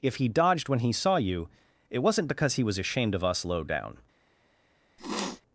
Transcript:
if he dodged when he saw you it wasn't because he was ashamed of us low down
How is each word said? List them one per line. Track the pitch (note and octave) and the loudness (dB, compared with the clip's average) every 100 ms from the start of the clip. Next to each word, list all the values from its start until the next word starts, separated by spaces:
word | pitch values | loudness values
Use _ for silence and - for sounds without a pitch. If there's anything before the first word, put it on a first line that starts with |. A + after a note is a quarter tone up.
if | C3+ | -2
he | - B2+ | 0 0
dodged | C3 F3 E3+ - | 4 4 2 0
when | C3 | 0
he | A#2+ | 2
saw | A2 F#3+ F#3 | 2 2 2
you | F#2+ F2+ E2 _ _ _ _ | 2 -2 -6 _ _ _ _
it | A#2+ | 0
wasn't | F3+ G#3+ D#3 | 2 2 -2
because | D3+ D3 | -2 0
he | - | 2
was | A2 F#2+ | 0 0
ashamed | F#2 - A2+ | -2 0 0
of | F#2+ | 2
us | F2+ F2+ | 0 0
low | F2 F2 | -2 -2
down | D2+ D2 G#1 - _ _ _ _ _ _ _ _ _ _ - - - - _ | -2 -4 -6 -14 _ _ _ _ _ _ _ _ _ _ -8 -6 -6 -10 _